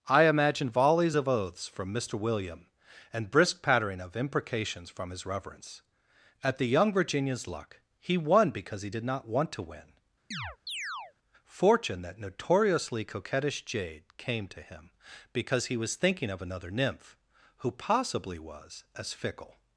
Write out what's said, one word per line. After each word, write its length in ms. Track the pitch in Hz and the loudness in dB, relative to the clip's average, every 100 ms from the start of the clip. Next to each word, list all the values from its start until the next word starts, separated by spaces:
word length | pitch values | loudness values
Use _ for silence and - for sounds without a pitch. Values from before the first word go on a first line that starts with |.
| - | 6
I 160 | 139 | 6
imagine 460 | 160 151 147 147 135 | 8 6 4 2 0
volleys 480 | 123 139 165 170 | 4 6 6 4
of 120 | 147 135 | 2 4
oaths 400 | 123 92 - - | 2 0 -6 -12
from 240 | - 95 | -6 -4
Mister 260 | 110 - 110 | -4 -4 -2
William, 520 | 110 110 92 82 85 _ _ - - | 0 0 -4 -10 _ _ _ -20 -10
and 180 | 117 104 | -8 4
brisk 300 | 143 175 - | 6 6 2
pattering 380 | - 123 104 92 | 2 4 2 -4
of 160 | 90 | -8
imprecations 760 | 113 139 147 - 117 107 90 87 | -4 -2 -2 -2 -4 -4 -8 -14
from 220 | - 90 | -10 -8
his 160 | 92 95 | -8 -6
reverence, 560 | 98 - - - - _ _ _ _ _ _ | -6 -6 -16 -18 -20 _ _ _ _ _ _
at 160 | 135 127 | -2 0
the 120 | 127 | 4
young 240 | 135 214 | 4 4
Virginian's 560 | 190 170 143 135 127 - | 2 0 0 0 -2 -6
luck. 320 | 78 - - _ _ | -10 -12 -20 _ _
He 180 | - 180 | -2 0
won 340 | 151 196 190 | 6 6 6
because 320 | 107 - 104 | 0 -8 -8
he 80 | 101 | -6
did 160 | 113 | -4
not 220 | 117 135 113 | -4 -4 -2
want 240 | 117 160 | 0 0
to 100 | - | -4
win. 320 | 82 76 - _ _ _ _ - - 539 - - - 1017 831 _ _ _ | -10 -12 -18 _ _ _ _ -8 -8 -8 -10 -8 -8 -10 -12 _ _ _
Fortune, 580 | _ - 185 226 - 90 | _ 2 4 4 0 -6
that 160 | 87 95 | -8 -10
notoriously 880 | 101 - - 180 214 160 - 117 | -12 -10 0 2 4 0 -2 -6
coquettish 600 | 104 104 - 135 143 - | -6 -10 -4 -2 -2 -6
jade, 420 | - 113 87 78 _ - | -6 -6 -6 -10 _ -10
came 300 | - 117 95 | -6 -4 -6
to 140 | - | -12
him, 280 | - 85 82 _ - - - | -16 -18 -18 _ -20 -20 -6
because 340 | 123 - 123 - | -6 0 -2 0
he 120 | 120 | -4
was 160 | 113 | -4
thinking 380 | - 180 185 110 | 0 0 2 -4
of 100 | 95 | -4
another 300 | 90 92 87 | -6 -8 -6
nymph, 440 | 107 135 - - _ _ _ _ _ | -2 -2 -2 -18 _ _ _ _ _
who 120 | 123 | -4
possibly 680 | - - 226 247 - 92 85 | -4 2 2 2 -4 -6 -10
was 460 | 78 76 78 - _ - | -12 -14 -16 -20 _ -12
as 180 | 107 | -12
fickle. 440 | - 110 - - _ _ | -6 -6 -6 -16 _ _